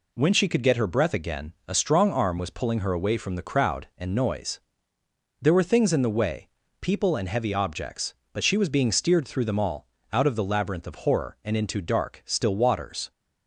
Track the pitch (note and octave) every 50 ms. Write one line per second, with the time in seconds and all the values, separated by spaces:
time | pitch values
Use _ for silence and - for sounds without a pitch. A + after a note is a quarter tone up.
0 | _ _ _ A#2 B2+ E3+ G3 - G#3 F3 - C#3 A#2 B2+ A#2+ A#2 A2+ F2+ F2 B2
1 | D3+ E3+ - F#2 D#2 E2+ D#2 C#2+ D2+ D#2+ - _ _ - F#2 - - - C#3+ E3+
2 | G3+ G3+ C#3 B2+ A2 F#2 F2 F2 F2+ - _ - C3 A#2 A#2 A2 F#2+ G2 F2+ E2+
3 | F2 G2+ A#2 A2 - G2 F2+ F2+ - - - C#3 C3+ G2 C#2+ C2+ C#2+ - _ -
4 | F2+ F2+ F#2+ A#2 C3 G#2+ D#2 A#1+ - - - - _ _ _ _ _ _ _ _
5 | _ _ _ _ _ _ _ _ - D3 E3+ F#3 F3 - A#3 A#3+ A#3 F3 D#3+ C#3
6 | B2+ A#2 G#2 A2+ A2 F2 C#2 A#1+ - _ _ _ _ _ _ _ - - G3 F#3
7 | G#3 F#3 D#3 A2 F#2+ F2 G2 A#2+ A2+ G#2+ F#2+ G2 G2+ F2+ D2+ - D#2 A1 - -
8 | - - - _ _ _ _ G#2 G2 - F#3+ G#3+ G#3 D3+ C3 C#3+ C3 A#2 - -
9 | - F3 F3+ E3+ C3 - - C3+ A#2+ G#2+ G2+ G#2 G#2 F#2 D2 - _ _ _ _
10 | _ _ - A2+ C#3 D3+ A#2+ G#2+ G2 F#2+ G#2 G#2 G2+ F#2+ F#2+ F2 - F2+ - -
11 | - D3 C3 F2+ C2+ B1+ - _ _ G#2+ A2 A2 G#2+ G2 - G#2 E2+ E2+ A#2 G#2
12 | C#2+ - - - _ - - - C3 A2 G2 G2+ A#2 B2+ G#2 D#2+ C#2+ - - -
13 | - - _ _ _ _ _ _ _